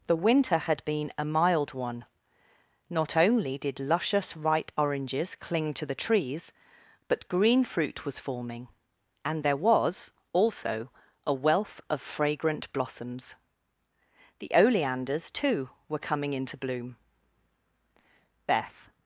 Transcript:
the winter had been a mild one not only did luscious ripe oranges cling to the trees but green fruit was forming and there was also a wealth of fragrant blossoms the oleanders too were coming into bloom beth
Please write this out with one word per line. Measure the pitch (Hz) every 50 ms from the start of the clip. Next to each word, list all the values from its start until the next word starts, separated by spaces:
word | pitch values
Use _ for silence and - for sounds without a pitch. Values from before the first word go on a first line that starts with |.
| _
the | - 170
winter | 160 175 220 247 285 262 - 185
had | 160 - - 156 - _
been | - 151 151 151 - -
a | - 147
mild | 151 156 160 170 180 180 156 147 - -
one | 131 123 120 120 120 117 _ _ _ _ _ _ _ _ _ _ _ _ _ _ _ _ _
not | 170 165 156 - -
only | 160 170 208 247 240 170 135 135
did | 139 - 143 135 -
luscious | 135 139 160 175 - - - 202 190 - -
ripe | 160 156 156 156 160 - - _
oranges | - 147 143 143 139 135 127 131 135 170 - -
cling | _ - - 170 165 156 151 143
to | - 151
the | 131 135
trees | - - - 226 202 147 123 135 170 - - _ _ _ _ _ - - - _ _ _
but | _ - - -
green | _ - 180 202 226 247 262 254
fruit | - - 185 156 - - - -
was | 147 - -
forming | - - 127 123 120 120 117 117 123 - _ _ _ _ _ _ _ _ _ _ _
and | 143 160 156 143
there | 147 143
was | 139 165 220 226 135 113 147 185 - - - _ _ _ _ -
also | 175 208 226 - - - - 110 110 117 127 _ - _ _ _ _ _
a | 151 139
wealth | 131 131 151 156 190 214 - - - _ _
of | 151 143
fragrant | - - - - 147 147 151 143 - 160 156 - - - -
blossoms | 139 127 - - - 123 123 123 127 - - - _ _ _ _ _ _ _ _ _ _ _ _ _ _ _ _ _ - _ _ _
the | - - -
oleanders | 160 196 254 247 185 147 131 127 127 127 127 139 170 - -
too | - - - 285 247 143 131 131 - _ _
were | _ 156 143
coming | - - 156 147 143 143 139
into | 131 135 127 -
bloom | 127 - 131 127 123 120 127 120 _ _ _ _ _ _ _ _ _ _ _ _ _ _ _ _ _ _ _ _ _ _ _ _ _ _ _ _ _ _
beth | - 131 113 - - - - - - _ _ _